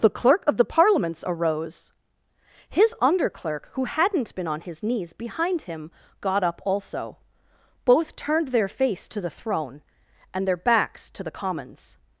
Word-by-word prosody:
The 220 - +8
Clerk 275 - +4
of 295 - +3
the 240 - +6
Parliaments 325 - +4
arose. 165 -2 -2 0.7
His 445 +4 +5
under 365 -2 +4
clerk, 150 -3 -7
who 265 -1 -1
hadn't 325 - +1
been 180 -2 -5
on 155 0 -3
his 170 -3 -6
knees 210 -7 -2
behind 330 - -2
him, 160 -2 -9 0.3
got 195 0 +1
up 170 -1 0
also. 200 +1 -2 0.7
Both 290 +6 +5
turned 310 +1 0
their 235 -6 +2
face 230 -2 0
to 210 - -5
the 175 - -3
throne, 150 - -5 0.5
and 190 +1 -2
their 185 -1 +2
backs 225 +5 +2
to - - -9
the 170 - -6
Commons. 185 0 -6
200 Hz, 160 wpm, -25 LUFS, 170-265 Hz, 0.7 s, The